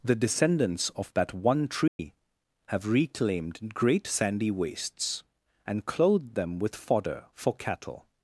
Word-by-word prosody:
The 125 0 +4
descendants 120 - +3
of 100 - -7
that 90 -1 +1
one 125 +10 +2
tree 90 - -1 0.5
have 100 +1 -3
reclaimed 110 - 0
great 125 - +3
sandy 105 0 +1
wastes 95 -3 -3 0.4
and 105 0 -4
clothed 165 - +3
them 90 0 -3
with 105 +1 -2
fodder - - -1
for - - -1
cattle. - - -7
110 Hz, 130 wpm, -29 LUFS, 95-130 Hz, 0.5 s, The